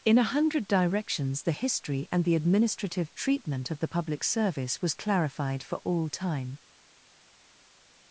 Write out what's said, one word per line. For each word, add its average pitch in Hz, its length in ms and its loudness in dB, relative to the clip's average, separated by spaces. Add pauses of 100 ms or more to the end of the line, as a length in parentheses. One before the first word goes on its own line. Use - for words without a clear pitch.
In 220 140 6
a 247 60 6
hundred 285 440 0
directions 180 760 0
the 175 80 2
history 147 600 -2
and 175 120 2
the 170 120 4
administrative 180 800 0
treatment 147 560 -2
of 156 80 -4
the 156 80 -2
public 156 400 -4
service 165 560 -2
was 165 120 0
clarified 147 720 -2
for - 220 -6
all 165 240 0
time... 143 500 -4 (1500)